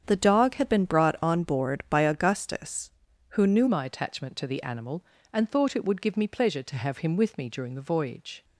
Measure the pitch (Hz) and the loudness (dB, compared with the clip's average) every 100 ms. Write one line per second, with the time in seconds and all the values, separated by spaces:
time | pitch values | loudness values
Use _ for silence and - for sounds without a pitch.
0 | - 196 202 208 254 - 269 214 185 160 | 0 4 6 6 4 2 0 2 4 4
1 | 160 - 165 170 170 135 131 139 - 151 | 4 2 0 0 0 -2 0 -4 0 2
2 | 151 151 175 208 - - - - - _ | 2 2 0 0 -6 -10 -8 -12 -12 _
3 | _ _ _ - 196 208 254 165 131 - | _ _ _ 0 4 4 2 0 -4 -6
4 | - - 131 - 135 139 - 117 117 160 | -6 -6 -10 -8 -6 -6 -6 -8 -8 -10
5 | _ _ _ 220 220 285 277 240 190 196 | _ _ _ -2 0 2 2 0 -2 0
6 | 214 208 214 - 233 143 127 131 135 131 | -2 0 -2 0 0 0 -8 -4 -4 -2
7 | 160 175 220 - 123 123 123 131 135 165 | -2 0 0 -2 -8 -6 -8 -8 -2 -2
8 | 139 120 - - _ | -2 -8 -16 -18 _